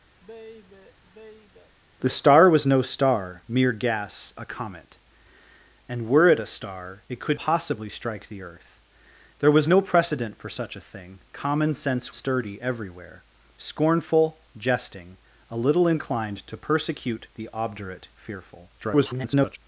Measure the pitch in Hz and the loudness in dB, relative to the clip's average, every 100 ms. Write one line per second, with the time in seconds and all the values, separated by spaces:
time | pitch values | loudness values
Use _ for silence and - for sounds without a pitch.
0 | _ _ 190 226 220 226 185 196 190 _ | _ _ -20 -18 -18 -20 -20 -20 -20 _
1 | _ 202 220 214 208 - _ _ _ _ | _ -20 -20 -20 _ -20 _ _ _ _
2 | 127 - 151 143 185 156 139 135 123 - | -4 2 6 8 8 6 4 2 0 0
3 | 135 117 92 87 - 120 131 107 120 110 | 0 0 -4 -14 -4 0 0 0 -2 -2
4 | 104 - - - 113 - 110 87 - - | -6 -10 -12 -12 -12 -10 -10 -10 -18 -20
5 | _ _ _ - - - _ _ - 120 | _ _ _ -20 -20 -20 _ _ -10 -8
6 | 113 143 175 135 104 - 101 95 90 98 | 4 6 8 4 0 -8 -8 -12 -14 -16
7 | _ 123 - 147 - 160 - 113 107 - | _ -8 -4 -2 0 0 0 -6 -6 -8
8 | 120 104 - 101 92 85 - - _ _ | -8 -8 -12 -14 -14 -16 -20 -20 _ _
9 | _ _ - _ 147 147 147 190 190 175 | _ _ -20 _ 4 6 6 4 6 2
10 | 165 139 113 - 107 - 113 98 - 101 | 2 -4 -6 -8 -12 -8 -10 -12 -16 -18
11 | 90 95 _ - 143 147 156 143 139 127 | -18 -20 _ -8 -2 0 0 0 0 -2
12 | - - 139 131 104 101 127 117 98 87 | -4 -6 -2 -2 -2 -6 -6 -6 -8 -12
13 | 85 80 _ _ _ _ - - 156 165 | -18 -20 _ _ _ _ -12 0 2 2
14 | - 160 160 - _ 107 113 123 - 95 | 4 4 4 -2 _ -4 0 0 -2 -12
15 | 87 92 _ _ _ 117 123 160 170 160 | -18 -20 _ _ _ 0 2 4 4 2
16 | - 123 107 101 - 110 - 156 - 151 | -2 -4 -2 -6 -10 -14 -2 -2 -2 -6
17 | 123 110 - - 110 110 113 101 98 90 | -6 -6 -10 -14 -10 -6 -6 -6 -12 -12
18 | - _ - 98 - 85 90 _ 110 143 | -18 _ -12 -12 -14 -20 -20 _ 0 2
19 | - 127 127 139 139 - | 2 -4 0 0 0 -2